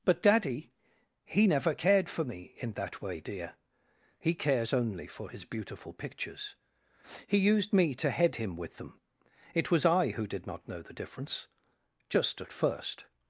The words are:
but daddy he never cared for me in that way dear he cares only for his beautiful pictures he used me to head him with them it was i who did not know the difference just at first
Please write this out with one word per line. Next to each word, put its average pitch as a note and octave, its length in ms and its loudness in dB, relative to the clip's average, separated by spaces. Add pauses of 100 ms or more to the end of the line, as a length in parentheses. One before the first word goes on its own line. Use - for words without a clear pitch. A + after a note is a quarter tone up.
but - 200 2
daddy F3+ 480 2 (520)
he G#3+ 240 4
never D#3 280 4
cared F3+ 340 2
for - 160 -4
me F#2 320 -8
in A#2 180 -4
that - 280 -6
way F#2 180 -6
dear F2 360 -8 (640)
he E3+ 140 0
cares C3 400 0
only G#2+ 340 0
for - 220 -10
his F#2+ 160 -12
beautiful G#2 480 -8
pictures - 640 -10 (720)
he G3+ 100 2
used G3+ 360 4
me E3+ 220 6
to D3 140 0
head C#3+ 260 2
him G2 200 -2
with E2 220 -8
them - 220 -12 (560)
it E3+ 160 0
was E3 140 4
i E3 260 4
who G#2+ 160 -4
did F#2+ 180 -6
not F2 220 -8
know F2 140 -8
the - 120 -16
difference - 540 -8 (600)
just - 320 0
at - 100 -10
first - 540 -2 (240)